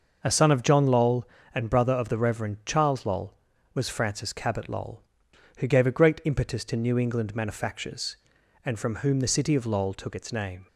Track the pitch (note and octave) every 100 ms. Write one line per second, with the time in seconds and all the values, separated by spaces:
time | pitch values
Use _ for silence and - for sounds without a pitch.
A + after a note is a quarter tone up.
0 | _ _ - - D#3 C#3 A#2+ C#3+ C#3 B2
1 | A#2+ B2 - - _ C3 A2+ B2+ B2 B2+
2 | A2+ A2 A#2 A2+ G#2+ G#2 - D#3 D3+ C3+
3 | A2 F#2 F#2+ _ _ _ _ - A#2 -
4 | A2 G2+ - - A#2+ A2 - G#2 G2+ A2
5 | _ _ _ _ _ - C3 C3 B2 A#2+
6 | D#3+ D#3 D#3+ C3 B2 A2+ - A#2+ A#2 B2
7 | A#2+ A#2 G#2+ A2 G#2+ - A2 - - -
8 | - - _ _ _ _ D3 A2 B2+ G#2
9 | C#3+ C#3 B2 - C#3 C#3+ A#2 G#2 G2 F#2+
10 | - F#2+ - A#2 G2 F#2 F#2+